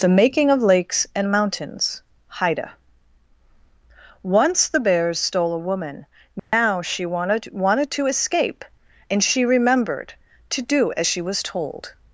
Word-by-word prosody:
THE 185 - +4
MAKING 260 - +4
OF 275 -3 +3
LAKES 185 -3 +3
AND 200 0 -2
MOUNTAINS 205 -1 -1 0.2
Haida - - -3 1.5
Once 215 - +3
the 315 - 0
Bears 170 - +1
stole 170 -2 0
a 165 - -4
woman. 165 -6 -7 0.3
Now 215 -1 0
she 175 +1 -4
wanted 180 +6 -3
wanted 205 +9 0
to 280 0 -2
escape, 280 +5 0 0.5
and 200 0 +2
she 255 +3 +3
remembered 250 0 +1 0.4
to 265 - -2
do 270 +1 +1
as 165 +1 -1
she 180 +1 +1
was 190 +3 -3
told. - - -8
200 Hz, 140 wpm, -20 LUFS, 180-255 Hz, 1.5 s, THE